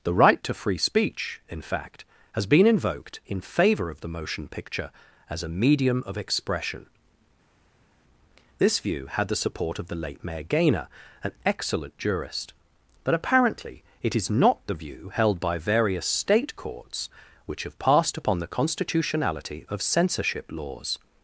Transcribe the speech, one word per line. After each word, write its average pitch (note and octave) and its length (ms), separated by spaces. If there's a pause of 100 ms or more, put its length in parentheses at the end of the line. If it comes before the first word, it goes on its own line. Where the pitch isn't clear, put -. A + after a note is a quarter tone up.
The F2 100
right B2+ 300
to B2+ 100
free F#2+ 260
speech, - 680
in D#2+ 140
fact, - 440 (260)
has G#2 160
been D#3 180
invoked A#2 640
in G2 120
favor F3 500
of D2+ 120
the E2+ 60
motion D#2+ 400
picture - 420 (400)
as E2 140
a E2 60
medium B2+ 580
of G2 100
expression. - 720 (1700)
This G3+ 220
view D2+ 260
had G2+ 220
the G#2+ 80
support - 420
of F2 80
the F2 80
late D#2 300
Mayor E2 180
Gaynor, B2+ 460 (340)
an G2 80 (140)
excellent D#2+ 520
jurist, - 560 (520)
but C#3+ 100
apparently A3 680 (160)
it A#2 140
is G#2+ 160
not E3 340
the G2+ 80
view D#2 400
held G#2+ 260
by E2+ 200
various G2+ 480
State - 480
courts - 540 (360)
which - 180
have D#2 140
passed D3 400
upon F#2 220
the E2+ 80
constitutionality B2 1200
of G#2 140
censorship - 680
laws. C#2+ 460 (260)